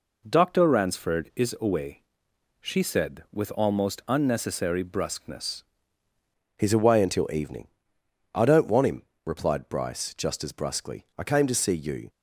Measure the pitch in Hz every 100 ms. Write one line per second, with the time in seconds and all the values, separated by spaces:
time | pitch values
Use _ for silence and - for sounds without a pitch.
0 | _ _ 107 151 175 185 170 117 95 -
1 | - 82 78 - 120 - 107 87 71 -
2 | _ _ _ _ _ _ - 190 185 95
3 | 73 69 - 101 104 - 107 101 98 -
4 | - 135 139 117 104 - 90 90 90 95
5 | 82 - - 71 - - _ _ _ _
6 | _ _ _ _ _ _ 104 110 110 113
7 | 92 - - 78 71 60 - _ _ _
8 | _ _ _ - 120 156 - 113 127 64
9 | _ _ - 80 85 71 62 71 64 60
10 | - - 80 - 73 - 71 - - 55
11 | _ - - 147 143 120 - 85 73 65
12 | 57 _